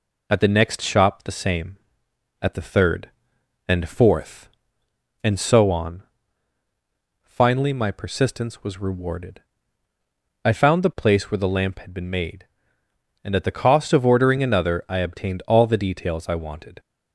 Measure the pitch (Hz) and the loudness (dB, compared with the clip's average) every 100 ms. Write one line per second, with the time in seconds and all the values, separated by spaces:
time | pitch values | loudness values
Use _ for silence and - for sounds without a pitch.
0 | _ _ _ 101 101 104 113 - - 107 | _ _ _ 0 2 4 2 -2 -2 2
1 | 98 - - - 98 85 95 98 _ _ | 2 0 -14 -6 -4 -4 -6 -16 _ _
2 | _ _ _ _ - - - 104 90 85 | _ _ _ _ -6 -6 -2 2 2 0
3 | - _ _ _ _ _ - 87 85 - | -10 _ _ _ _ _ -2 -2 -2 4
4 | 117 80 - - - _ _ _ _ _ | 4 4 -4 -20 -20 _ _ _ _ _
5 | _ _ 110 98 - 120 101 85 82 87 | _ _ -4 -2 2 4 4 0 -6 -12
6 | _ _ _ _ _ _ _ _ _ _ | _ _ _ _ _ _ _ _ _ _
7 | _ _ _ - 123 127 143 135 104 - | _ _ _ 2 2 2 -2 -2 -4 -4
8 | - - 131 - 117 - 107 92 98 92 | -12 -2 -2 -2 -10 -8 -12 -6 -6 -6
9 | 87 85 92 92 _ _ _ _ _ _ | -8 -8 -12 -18 _ _ _ _ _ _
10 | _ _ _ _ 117 110 143 175 185 - | _ _ _ _ -2 2 2 2 0 0
11 | 110 101 - 101 95 95 95 95 92 92 | 2 2 0 -4 -2 -2 -2 -6 -14 -12
12 | 90 92 82 92 _ _ _ _ _ _ | -8 -6 -6 -10 _ _ _ _ _ _
13 | _ _ 107 98 98 - 127 151 - 151 | _ _ -4 -4 -4 0 2 2 2 2
14 | 123 123 131 135 131 101 87 85 - 92 | 4 4 2 0 0 0 0 -4 -4 -4
15 | 87 - 98 92 - 113 117 110 98 90 | -4 -6 -8 -8 2 2 4 0 -2 -4
16 | 92 82 - 85 80 76 - 85 _ _ | -6 -6 -6 -8 -8 -14 -18 -20 _ _
17 | _ | _